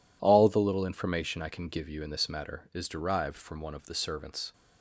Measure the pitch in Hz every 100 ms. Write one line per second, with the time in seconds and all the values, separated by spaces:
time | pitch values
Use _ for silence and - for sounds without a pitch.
0 | _ _ 95 104 107 107 101 95 92 -
1 | 98 87 82 82 78 - 85 82 76 76
2 | 76 73 - 80 73 73 - 90 87 80
3 | 85 95 73 - - 80 78 73 - -
4 | - 76 73 - - _ _ _